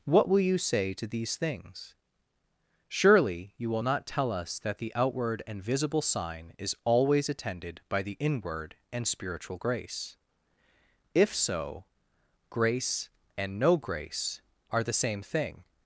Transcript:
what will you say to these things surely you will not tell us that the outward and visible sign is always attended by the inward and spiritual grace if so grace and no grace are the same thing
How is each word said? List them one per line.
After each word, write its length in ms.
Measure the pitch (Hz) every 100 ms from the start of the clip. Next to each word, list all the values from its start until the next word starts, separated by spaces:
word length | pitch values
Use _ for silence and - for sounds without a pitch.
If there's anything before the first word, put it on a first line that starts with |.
what 220 | - 175 170
will 120 | 196
you 180 | 185 180
say 360 | - 113 95
to 120 | 95 107
these 280 | 117 113
things 600 | - 165 104 - - - _ _ _ _ _ _ _ _ _ _
surely 680 | - 190 208 117 87 98 -
you 140 | 117
will 120 | 113
not 260 | 120 139 -
tell 240 | - 131
us 280 | 92 87 -
that 200 | 107 101
the 120 | 113
outward 480 | 117 131 127 117 110
and 160 | - 104
visible 400 | 98 135 147 156
sign 520 | - 113 85 82 82 -
is 180 | 101 -
always 440 | - 120 139 147 143
attended 520 | 143 117 90 85 85 _
by 120 | 98
the 160 | 98 98
inward 580 | 151 135 90 80 78 - _
and 140 | 123 117
spiritual 500 | - 92 82 - 92
grace 600 | 120 120 - - - - _ _ _ _ _ _ _ _ _
if 220 | 160 208
so 500 | - - 87 73 76 - _ _ _ _ _ _
grace 600 | 120 113 123 - - - _ _ -
and 220 | 98 98
no 180 | 143 170
grace 640 | 117 82 80 - - - _ _ _
are 120 | 113
the 100 | 117
same 300 | - 120 104
thing 420 | - 160 113 - - _